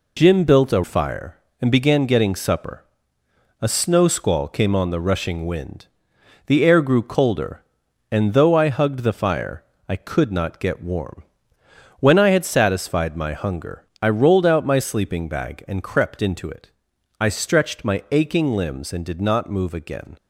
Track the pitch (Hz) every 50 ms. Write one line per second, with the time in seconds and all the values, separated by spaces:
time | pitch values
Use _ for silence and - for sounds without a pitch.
0 | _ _ _ - 151 180 190 190 170 143 139 135 135 - 117 95 85 - - 85
1 | 76 69 58 - - 73 - _ _ _ _ _ - 120 120 135 127 147 147 143
2 | 139 123 127 117 110 98 95 - - - 90 - - - - - _ _ _ _
3 | _ _ _ _ _ _ _ _ _ _ _ _ - - - - - - 170 175
4 | 180 165 - - - 104 87 76 71 76 - - 110 98 98 95 92 90 87 85
5 | 85 95 95 - - 95 87 82 82 85 85 80 65 - - - - _ _ _
6 | _ _ _ _ _ _ _ _ _ - 135 156 143 165 170 170 151 135 131 120
7 | 107 - - - 139 120 98 78 67 - - - _ _ _ _ _ _ _ _
8 | _ _ 110 107 107 104 101 135 151 170 170 160 156 156 120 - 147 143 139 127
9 | 117 113 101 - 110 98 85 67 55 50 - - _ _ _ _ _ - 98 -
10 | _ - - 170 156 113 95 90 85 82 - _ - 92 - - - 87 90 85
11 | 71 - - - - _ _ _ _ _ _ _ _ _ _ - - _ _ _
12 | - 135 156 196 202 202 185 185 175 - - 135 110 98 95 92 - - - 87
13 | 82 82 76 82 78 76 76 - - 101 92 82 - 50 50 - _ _ _ _
14 | - 110 107 107 131 156 185 190 175 170 160 156 - 135 139 135 - - - 110
15 | 98 - 87 85 85 78 78 69 62 62 73 - - - 98 92 - - - -
16 | 95 - - - 107 98 90 - - 80 - - - _ _ _ _ _ _ _
17 | _ _ _ _ 113 107 - - - - 175 156 147 - - - - 107 98 -
18 | - _ 143 151 156 147 - 170 160 143 117 101 90 76 67 67 71 - - 87
19 | 85 87 85 82 101 107 107 117 - - 101 95 92 87 85 85 76 - 73 -
20 | - - - _ _